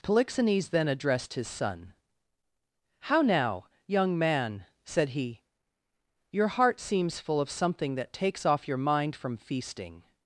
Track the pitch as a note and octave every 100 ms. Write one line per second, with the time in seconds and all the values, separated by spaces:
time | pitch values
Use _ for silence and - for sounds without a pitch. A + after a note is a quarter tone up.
0 | - G#3+ B3+ - A3+ G3 E3+ E3 D#3 C3+
1 | C#3+ B2+ - C3+ A2 - A2 F2 F2+ _
2 | _ _ _ _ _ _ _ _ _ _
3 | - D4+ C4+ E3+ A#2+ F#2 - _ - G3
4 | F#3 E3+ D#3+ D3 A#2 G2+ - _ - -
5 | C#3+ C3+ B2 A#2 _ _ _ _ _ _
6 | _ _ _ G3 G#3 B3 B3 - - G3
7 | F3 - - D3+ C#3+ - F3+ F3 C#3+ C3
8 | A#2+ - F#3+ F#3+ E3 D3 - C3 C#3+ D3
9 | D3 C#3 C3 A#2 - C3 - - F2 E2
10 | _ _